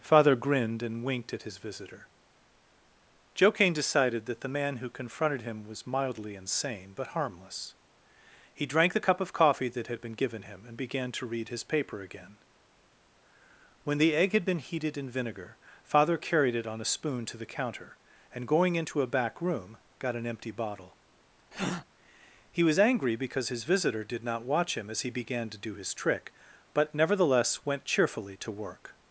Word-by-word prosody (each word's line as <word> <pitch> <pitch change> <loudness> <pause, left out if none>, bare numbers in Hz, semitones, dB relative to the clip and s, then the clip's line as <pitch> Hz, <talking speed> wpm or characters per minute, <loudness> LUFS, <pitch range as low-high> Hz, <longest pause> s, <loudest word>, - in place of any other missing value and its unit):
Father 150 -3 +8
grinned 120 -3 0
and 115 0 -5
winked 125 -3 -3
at - - -7
his - - -10
visitor. - - -12 1.3
Joe 200 +3 +8
Kane 205 -4 +6
decided 130 -7 +2
that 120 -1 -6
the 135 - -5
man 140 0 -1
who 125 +1 -7
confronted 130 +2 -2
him 110 -2 -8
was 110 +2 -12
mildly 125 -6 -3
insane 95 +1 -3
but - - -7
harmless. - - -6 0.8
He 145 - -3
drank 165 +7 +4
the 215 - +2
cup 185 -2 +3
of 190 - -3
coffee 140 -6 +5
that 120 -1 -6
had 120 -2 -6
been 115 -1 -9
given 115 -3 -3
him 100 -1 -15
and 115 -1 -14
began 130 0 -4
to 125 - -5
read 115 -1 -5
his 120 -2 -5
paper 150 -9 -2
again. 95 +1 -15 1.5
When 145 0 -1
the 155 0 +6
egg 180 +5 +4
had 215 -4 +4
been 180 -3 +1
heated 155 0 -4
in 135 -2 -5
vinegar 115 -7 -6 0.3
father 150 +3 +4
carried 140 -7 +3
it 115 -1 -2
on 110 0 -6
a 110 - -8
spoon 130 -7 0
to 115 - -7
the 115 -1 -10
counter - - -7 0.4
and 125 0 -7
going 175 +3 +4
into 160 -3 0
a 130 - 0
back 125 +2 -1
room 115 - -3 0.2
got 125 -2 -2
an 120 0 -5
empty 115 -1 -6
bottle. 105 -4 -7 1.5
He 170 - +1
was 160 +1 +5
angry 205 - +5
because 130 0 -3
his 120 -2 -4
visitor 160 - +2
did 115 +2 -7
not 115 -1 -3
watch 170 +6 +1
him 105 - -6
as 110 -1 -1
he 125 - -4
began 120 -1 -4
to 110 - -11
do 105 0 -8
his 95 -2 -4
trick, - - -1 0.4
but 150 +1 +2
nevertheless 160 - +4
went 140 -1 -2
cheerfully 100 -3 +1
to 110 - -7
work. 105 0 -11
125 Hz, 185 wpm, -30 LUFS, 115-150 Hz, 1.5 s, Father